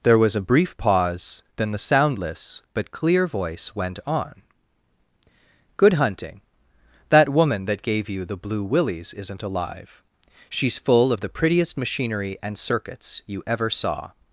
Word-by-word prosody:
There 115 Hz, -1 st, +7 dB
was 110 Hz, -1 st, +4 dB
a 105 Hz, -, 0 dB
brief 140 Hz, -, +2 dB
pause, 90 Hz, -4 st, +1 dB
then 110 Hz, -, -1 dB
the 105 Hz, -, -4 dB
soundless, 140 Hz, +5 st, 0 dB
but -, -, -5 dB
clear 180 Hz, +3 st, +2 dB
voice 90 Hz, -, -4 dB
went 90 Hz, 0 st, -5 dB
on: -, -, -4 dB, 1.4 s
"Good 205 Hz, 0 st, +7 dB
hunting! 140 Hz, -, -2 dB, 0.7 s
That 155 Hz, -1 st, +8 dB
woman 140 Hz, -10 st, +2 dB
that 105 Hz, 0 st, -3 dB
gave 110 Hz, -2 st, -2 dB
you 95 Hz, -2 st, -5 dB
the 100 Hz, +3 st, -7 dB
blue 105 Hz, +2 st, -5 dB
willies 100 Hz, -, -1 dB
isn't 100 Hz, 0 st, -10 dB
alive 95 Hz, -4 st, -7 dB, 0.5 s
she's 125 Hz, -3 st, +1 dB
full 120 Hz, 0 st, +4 dB
of 120 Hz, -, 0 dB
the 100 Hz, -, -5 dB
prettiest 170 Hz, +4 st, +1 dB
machinery 110 Hz, -6 st, -3 dB
and 105 Hz, 0 st, -7 dB
circuits -, -, -3 dB
you 100 Hz, -2 st, -9 dB
ever 115 Hz, 0 st, -1 dB
saw!" -, -, -1 dB
110 Hz, 150 wpm, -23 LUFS, 100-140 Hz, 1.4 s, That